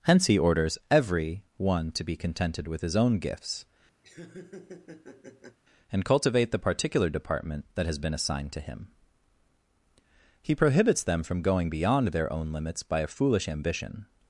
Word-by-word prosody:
Hence 180 Hz, +2 st, +8 dB
he 100 Hz, -, +5 dB
orders 80 Hz, -2 st, +2 dB
every 90 Hz, -, +2 dB
one 90 Hz, -4 st, 0 dB
to -, -, -3 dB
be 85 Hz, -, -4 dB
contented 85 Hz, 0 st, -4 dB
with 80 Hz, 0 st, -7 dB
his 85 Hz, +2 st, -3 dB
own 115 Hz, -1 st, +4 dB
gifts, -, -, -6 dB, 2.3 s
and 95 Hz, -1 st, -1 dB
cultivate 130 Hz, -4 st, +3 dB
the -, -, +1 dB
particular -, -, 0 dB
department 75 Hz, -3 st, -5 dB
that 90 Hz, -, -1 dB
has 80 Hz, -3 st, -3 dB
been 80 Hz, +2 st, -4 dB
assigned 70 Hz, -1 st, -3 dB
to -, -, -8 dB
him. -, -, -13 dB, 1.5 s
He 155 Hz, -, 0 dB
prohibits 165 Hz, -, +5 dB
them 85 Hz, -2 st, 0 dB
from 90 Hz, +2 st, -4 dB
going 90 Hz, -3 st, +1 dB
beyond 115 Hz, -, +2 dB
their 80 Hz, -4 st, -2 dB
own 80 Hz, 0 st, -5 dB
limits 80 Hz, +1 st, -6 dB
by 80 Hz, -, -1 dB
a 75 Hz, -, -2 dB
foolish 130 Hz, -9 st, +1 dB
ambition. 85 Hz, +7 st, -5 dB
85 Hz, 150 wpm, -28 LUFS, 80-115 Hz, 2.3 s, Hence